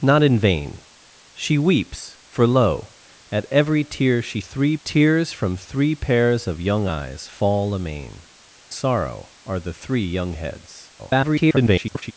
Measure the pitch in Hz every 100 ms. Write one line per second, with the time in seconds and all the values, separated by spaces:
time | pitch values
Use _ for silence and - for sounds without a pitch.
0 | 131 147 147 117 101 82 71 - - -
1 | - - - - - 147 160 147 85 -
2 | - - _ - 120 131 107 73 - -
3 | - - - 104 - 139 147 151 147 -
4 | 131 120 - 110 - 135 143 156 - 151
5 | 151 160 165 - 98 92 - 135 147 156
6 | - 120 120 120 - 80 90 104 98 78
7 | 65 69 - - 101 101 101 101 85 76
8 | 62 50 - - _ - - - 131 117
9 | 69 52 50 - - 92 87 80 - 131
10 | 92 90 90 80 80 - - - - -
11 | - 131 143 151 160 135 120 90 - -
12 | -